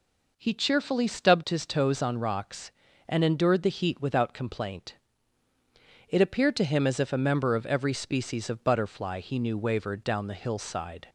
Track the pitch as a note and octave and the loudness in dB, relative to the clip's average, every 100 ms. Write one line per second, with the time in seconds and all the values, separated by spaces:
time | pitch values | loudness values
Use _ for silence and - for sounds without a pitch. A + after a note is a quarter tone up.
0 | _ _ _ _ A3+ - - C#4 - B3+ | _ _ _ _ -4 -2 0 0 0 -2
1 | A#3+ - F#3+ F3+ - E3 - D#3 C3+ C#3 | 0 2 6 6 4 -6 -2 0 2 2
2 | B2 A#2+ A2+ G2 - - - _ _ _ | -2 -2 -2 -2 -6 -16 -18 _ _ _
3 | - E3 D#3+ D#3+ F3 F#3 F#3+ - F3 - | -4 2 2 4 4 4 2 0 -2 0
4 | C#3 C3 A#2+ - B2 - G#2 F#2 - - | 0 2 0 -2 -8 -6 -6 -6 -14 -20
5 | _ _ _ _ _ _ _ _ _ - | _ _ _ _ _ _ _ _ _ -20
6 | _ F3+ F#3+ - C#4 C#4+ D#3 D3 C3+ C3 | _ 2 2 4 0 2 2 4 2 0
7 | C3+ C3 C#3 C#3+ B2+ A2+ A#2 C#3 C#3 B2+ | -2 0 0 0 2 0 0 -2 -2 -4
8 | - C3+ - A#2+ A2 A2+ - A#2 G#2 - | -2 -4 -2 -6 -6 -2 2 2 0 -6
9 | G2 F#2 - C3 A#2 G#2+ A2+ A2 G2+ G2+ | -6 -6 -4 -4 -2 -2 0 -2 -2 -4
10 | - G#2+ G2+ F#2+ B2 G#2+ - F2+ E2+ F#2+ | -2 -2 -4 -6 -6 -6 -6 -8 -8 -12
11 | - | -16